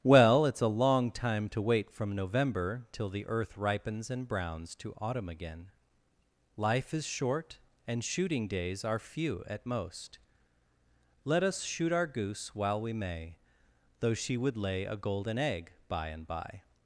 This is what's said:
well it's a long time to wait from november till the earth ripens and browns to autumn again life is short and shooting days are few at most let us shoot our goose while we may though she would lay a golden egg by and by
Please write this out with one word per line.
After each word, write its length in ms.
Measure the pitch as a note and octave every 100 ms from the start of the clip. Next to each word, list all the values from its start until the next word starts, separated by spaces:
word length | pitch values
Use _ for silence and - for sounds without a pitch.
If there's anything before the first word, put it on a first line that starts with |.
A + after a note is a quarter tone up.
well 440 | B2+ C3+ A2+ C3 D3+
it's 140 | -
a 160 | A2+ G#2+
long 340 | C3 C3 A#2+
time 360 | - A#2+ G#2+ G#2+
to 120 | A2+
wait 300 | G#2 A2+ G2+
from 240 | - G#2
november 720 | G2+ F#2+ A#2+ C#3 F#2+ F2+ A#2+ A#2
till 180 | - G2+
the 180 | G2+ -
earth 280 | A2+ G#2
ripens 540 | G2 G2+ G#2 - G#2+ A2
and 180 | B2+ B2
browns 480 | G2+ F2 D#2+ E2 -
to 180 | G#2+ -
autumn 320 | G#2+ B2+ F#2
again 400 | E2 E2+ D#2+ F#2 _ _ _ _ _ _ _ _ -
life 340 | G#2+ B2 -
is 140 | D#3+
short 540 | - - B2+ D3 - - _ _
and 180 | - A#2+
shooting 440 | - - F#3 C#3+ G#2
days 360 | G2 F2 G2
are 140 | A2+ A2
few 460 | - - D#3+ G2+ -
at 180 | G#2
most 520 | A#2+ B2 F2 - - - _ _ _ _ _ _ _ _ _ _
let 200 | C3+ E3
us 180 | F#3+ F3+
shoot 300 | - - E3
our 160 | E3+ E3+
goose 480 | B2+ G2+ G#2 -
while 260 | G#2+ G2+ G#2
we 120 | A2+
may 440 | A2+ F#2+ E2 E2 D#2+ _ _ _ _ _ _
though 160 | A#2
she 220 | A2+ - B2
would 200 | C3 A2+
lay 280 | G2+ F#2+
a 120 | F#2+ G#2+
golden 400 | G#2 G2 G2+ A2+
egg 340 | D3 F2+ E2+ - _
by 200 | F2 D#2
and 180 | D#2+
by 360 | D#2 E2 - G2+ _ _